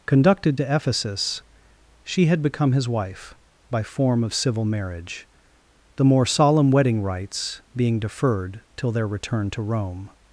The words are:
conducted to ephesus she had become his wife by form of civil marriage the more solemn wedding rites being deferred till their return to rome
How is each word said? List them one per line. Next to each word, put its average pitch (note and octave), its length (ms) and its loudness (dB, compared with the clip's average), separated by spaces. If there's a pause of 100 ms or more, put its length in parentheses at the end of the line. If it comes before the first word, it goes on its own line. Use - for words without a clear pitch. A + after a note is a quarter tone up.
conducted C#3+ 540 4
to C#3 180 -2
ephesus - 680 -4 (600)
she F#3 240 2
had D#3+ 140 2
become C#3+ 320 0
his C3 160 0
wife G2 460 -6 (340)
by A2+ 140 -2
form B2 400 0
of A2 100 -4
civil A2+ 320 -2
marriage F#2 640 -6 (720)
the C3+ 80 2
more C3 200 6
solemn D3 460 4
wedding B2+ 320 2
rites F#2+ 580 -8 (140)
being A#2+ 240 2
deferred G#2 640 -2 (160)
till B2 140 -2
their A2 160 -2
return G2+ 440 -4
to - 100 -8
rome G2+ 500 -4 (220)